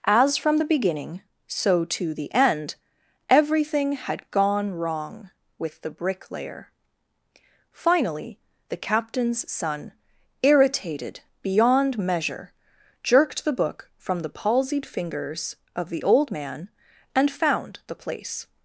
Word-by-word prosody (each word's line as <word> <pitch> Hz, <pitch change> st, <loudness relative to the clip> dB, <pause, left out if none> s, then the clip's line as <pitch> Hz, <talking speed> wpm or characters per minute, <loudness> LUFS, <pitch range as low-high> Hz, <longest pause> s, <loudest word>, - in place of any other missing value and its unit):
As 260 Hz, +6 st, +6 dB
from 305 Hz, +1 st, +2 dB
the 315 Hz, +1 st, +2 dB
beginning, 185 Hz, -, -1 dB, 0.3 s
so 180 Hz, -4 st, +2 dB
to 170 Hz, -1 st, -2 dB
the 150 Hz, -1 st, -8 dB
end, 210 Hz, -, +3 dB, 0.5 s
everything 295 Hz, 0 st, +4 dB
had 275 Hz, -, -6 dB
gone 200 Hz, 0 st, +2 dB
wrong 170 Hz, +4 st, -6 dB, 0.3 s
with 160 Hz, -1 st, -7 dB
the 160 Hz, -, -6 dB
Bricklayer. 185 Hz, +4 st, -7 dB, 1.0 s
Finally, 235 Hz, -, 0 dB, 0.3 s
the -, -, -5 dB
captain's 230 Hz, +2 st, -1 dB
son, 150 Hz, -4 st, -4 dB, 0.5 s
irritated 270 Hz, -, +3 dB, 0.2 s
beyond 245 Hz, +6 st, +3 dB
measure, 180 Hz, -4 st, -2 dB, 0.5 s
jerked 270 Hz, +5 st, +4 dB
the 300 Hz, -, +1 dB
book 155 Hz, -, -3 dB
from 185 Hz, -2 st, -3 dB
the 155 Hz, -2 st, -6 dB
palsied 265 Hz, -, 0 dB
fingers 160 Hz, -, -5 dB, 0.2 s
of 175 Hz, -1 st, -4 dB
the 170 Hz, -, -5 dB
old 285 Hz, +1 st, +5 dB
man 150 Hz, +5 st, -7 dB, 0.5 s
and 275 Hz, +2 st, +4 dB
found 300 Hz, +2 st, -1 dB
the -, -, -9 dB
place. -, -, -7 dB
210 Hz, 120 wpm, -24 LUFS, 170-275 Hz, 1.0 s, As